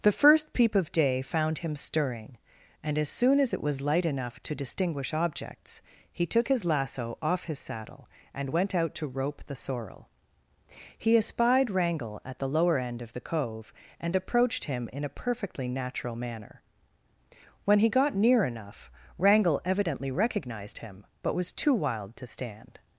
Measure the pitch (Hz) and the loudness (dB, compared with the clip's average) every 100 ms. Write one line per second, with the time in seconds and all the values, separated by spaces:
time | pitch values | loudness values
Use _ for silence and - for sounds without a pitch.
0 | 208 - 294 311 - - 233 202 170 - | 4 6 6 6 2 2 2 2 2 2
1 | 139 127 131 160 156 160 165 151 - 160 | 2 0 -2 -2 0 -2 -4 -2 -2 0
2 | 139 117 110 117 _ _ _ _ 156 147 | -2 -4 -10 -18 _ _ _ _ -4 0
3 | 151 - 247 277 254 - 147 135 143 165 | 0 2 4 4 2 0 -2 -2 0 0
4 | 170 139 123 - - 147 139 - 180 143 | 0 -2 -6 -8 -8 -4 -4 -2 -2 -2
5 | 131 156 165 - - - - - _ - | -4 -2 -2 -4 -12 -12 -12 -12 _ -20
6 | _ - 170 233 233 262 175 147 135 - | _ -4 2 2 2 0 2 0 0 -2
7 | 117 - 151 180 - 147 - 117 107 - | -4 -4 -2 -2 -4 -4 -4 -6 -10 -16
8 | - - - - 135 156 196 180 165 - | -20 -20 -14 -6 -2 0 0 0 -2 -2
9 | 143 127 139 - - 139 - 127 104 - | -6 -2 -4 -4 -8 -6 -4 -4 -6 -12
10 | - _ _ _ _ _ _ - - - | -20 _ _ _ _ _ _ -20 -20 -4
11 | 220 226 208 - 233 254 254 185 170 165 | 4 4 4 2 2 4 2 0 0 0
12 | 113 104 - 131 135 151 175 143 123 120 | -4 -8 -10 -4 0 2 4 2 0 -6
13 | 117 123 - 165 120 110 - - - - | -8 -10 -4 -2 -2 -6 -12 -20 -20 -6
14 | 170 180 - 240 240 - - 127 120 139 | -2 -2 2 2 2 0 -2 -2 -2 -4
15 | 147 - - 240 175 - 123 127 127 - | -6 -4 -4 -2 -4 -4 -4 -2 -4 -6
16 | 120 117 120 113 107 - _ _ _ _ | -6 -4 -6 -6 -12 -18 _ _ _ _
17 | _ _ _ - - _ - 208 220 254 | _ _ _ -20 -20 _ 2 4 6 4
18 | 202 190 226 254 143 117 101 - - - | 2 4 4 4 2 -2 -12 -16 -20 -20
19 | - - 196 214 180 147 180 185 185 143 | -20 2 4 6 4 2 0 0 0 -2
20 | 139 131 233 - 127 110 104 - 110 95 | -4 0 0 0 -4 -8 -8 -8 -10 -12
21 | - _ - 180 175 - 294 233 147 113 | -20 _ -2 -2 -2 0 2 2 0 -2
22 | 101 - 123 - 120 104 - - _ | -6 -8 -8 -6 -6 -10 -18 -20 _